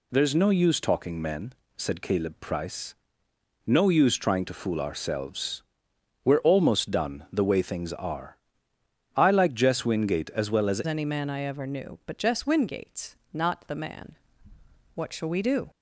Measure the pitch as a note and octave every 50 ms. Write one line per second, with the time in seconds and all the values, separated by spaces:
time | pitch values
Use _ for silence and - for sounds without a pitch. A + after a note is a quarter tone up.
0 | _ _ B2 C3 D3 C#3 C3+ D#3+ F#3+ G#3 G3+ F3+ F3 E3+ D#3 - - - F2+ E2
1 | - F2 E2+ E2 D#2+ D#2 D2+ D2+ F#2+ B2+ - _ _ _ _ - - - F2+ E2
2 | - - G2+ E2+ D#2+ D#2+ - _ - - E2+ D2+ D#2 F2+ - - - - - _
3 | _ _ _ _ _ _ _ _ _ _ _ _ _ - A#2+ D#3 G3 G3 F3 D#3+
4 | C#3+ B2 - - - A2+ F#2+ F#2 F#2 - E2+ - - G2 F2 D#2 C#2+ D2 C#2+ -
5 | - - D#2 C#2 C2+ C#2+ - - - - - - _ _ _ _ _ _ _ _
6 | _ _ _ _ _ C3 C#3+ D3 - D#3 F#3 G3 F3 C3+ G#2+ - - - G2+ F2+
7 | D#2 C#2+ C#2+ C#2+ D#2 - - G2+ G2+ G2 G2 F#2+ F2+ - G2 F2 F2 E2 D#2+ -
8 | F2+ F2 D2+ C2+ C2 - - _ _ _ _ _ _ _ _ _ _ _ _ _
9 | _ _ _ - D#3 F#3+ G3+ G3 F#3 E3 B2+ G#2 B2 C3 B2+ - - A#2+ A2+ G#2+
10 | A2 G2 F#2 E2 D#2 - - A2+ G#2+ G#2 A2 G#2+ G#2 G2+ G2 G2+ - D#3+ D#3 D#3
11 | D3+ D3 D3 D3 C#3+ C#3+ C#3+ C#3 C#3+ C#3 C#3 C#3+ C3+ C3+ C#3 C3+ - - - -
12 | _ - D#3+ - - A3 B3 - - C#4 D#4 E4 B3 - - - - _ _ -
13 | - - - _ _ _ - D3+ E3 F3 - _ - - - - D#3 - - -
14 | - - - _ _ _ _ _ - - - - - _ _ _ _ _ _ E3+
15 | D#3+ - - - E3 D#3+ E3+ F#3 G3+ A#3+ C#4 B3 - - _ _